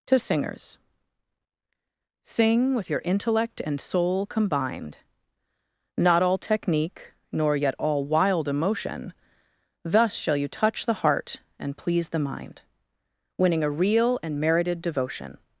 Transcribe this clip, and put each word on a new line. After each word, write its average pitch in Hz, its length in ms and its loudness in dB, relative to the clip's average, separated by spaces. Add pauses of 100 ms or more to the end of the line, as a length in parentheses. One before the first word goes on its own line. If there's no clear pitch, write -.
TO 262 140 4
SINGERS - 580 -4 (1500)
Sing 233 520 2
with 214 140 -4
your 143 160 0
intellect 220 580 0
and 143 160 -2
soul 185 460 0
combined; 151 720 -2 (1000)
Not 175 260 4
all 185 140 2
technique, 170 760 -2 (180)
nor 151 240 2
yet 143 220 0
all 147 260 0
wild 160 440 2
emotion, 147 680 -2 (680)
Thus 208 300 2
shall - 240 -2
you 143 100 -2
touch - 380 -2
the - 160 -2
heart - 360 0 (200)
and 143 200 -6
please 170 320 -2
the 160 100 -2
mind, - 420 -6 (760)
Winning 170 260 2
a 147 80 0
real 220 500 2
and 151 180 -4
merited 170 420 0
devotion. 135 560 -4 (240)